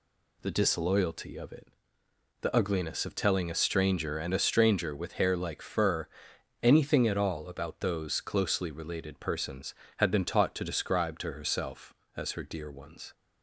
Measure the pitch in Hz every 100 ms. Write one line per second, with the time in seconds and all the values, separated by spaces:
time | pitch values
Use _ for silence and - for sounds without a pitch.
0 | _ _ _ _ 101 90 - - 85 98
1 | 87 - - 73 82 - - _ _ _
2 | _ _ _ _ - 120 101 95 82 -
3 | 90 - 104 98 85 85 - 98 95 90
4 | 73 76 85 92 - - 113 101 82 73
5 | 85 - 92 90 87 78 - - 104 82
6 | 80 - - - _ _ 120 151 143 135
7 | 117 101 101 80 85 90 85 - 95 85
8 | 78 - - 101 95 - 87 73 80 85
9 | 78 73 - 82 - 67 - - - -
10 | 101 98 87 107 92 - 80 - - 92
11 | 85 82 85 76 76 - 73 67 - _
12 | _ - 76 - 76 80 76 69 71 78
13 | - _ _ _